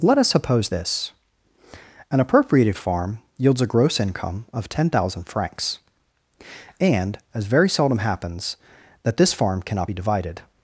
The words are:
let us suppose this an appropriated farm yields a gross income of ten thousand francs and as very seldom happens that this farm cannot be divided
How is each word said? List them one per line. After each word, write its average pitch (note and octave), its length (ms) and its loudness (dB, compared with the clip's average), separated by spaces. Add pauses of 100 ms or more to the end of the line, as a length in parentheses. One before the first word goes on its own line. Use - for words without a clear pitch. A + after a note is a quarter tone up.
let B3 140 6
us B3+ 120 4
suppose B2 400 2
this - 440 -4 (960)
an C3+ 120 2
appropriated B2+ 560 4
farm F2+ 420 -4 (180)
yields C3 240 2
a B2 60 2
gross A#2+ 320 2
income F#2+ 540 -6
of A#2 160 -8
ten D#3+ 200 0
thousand F#2+ 360 -2
francs - 540 -6 (1000)
and G#2 400 0 (160)
as G#2+ 120 -4
very D3+ 220 4
seldom C3+ 300 0
happens F2 560 -4 (480)
that A2+ 140 -2
this - 160 4
farm F#2+ 280 -2
cannot F#2 280 -4
be G2+ 80 -8
divided F2+ 480 -4 (220)